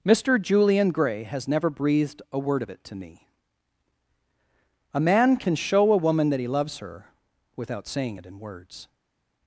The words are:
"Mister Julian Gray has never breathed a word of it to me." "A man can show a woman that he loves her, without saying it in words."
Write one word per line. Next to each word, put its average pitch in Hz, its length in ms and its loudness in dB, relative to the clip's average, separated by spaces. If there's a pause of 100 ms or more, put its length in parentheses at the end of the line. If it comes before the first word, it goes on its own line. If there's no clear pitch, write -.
"Mister 233 360 4
Julian 202 500 4
Gray 127 340 -2
has 127 240 -6
never 156 220 0
breathed 147 640 0
a 135 80 -4
word 139 240 -2
of 101 80 -8
it 92 160 -16
to 104 100 -14
me." 87 320 -14 (1700)
"A 143 60 0
man 226 360 4
can 180 200 0
show 202 360 2
a 208 60 4
woman 160 320 2
that 135 100 0
he 123 80 -4
loves 143 300 -4
her, 87 300 -16 (500)
without 113 280 -8
saying 123 300 -6
it 98 100 -16
in 95 140 -18
words." 98 500 -18 (580)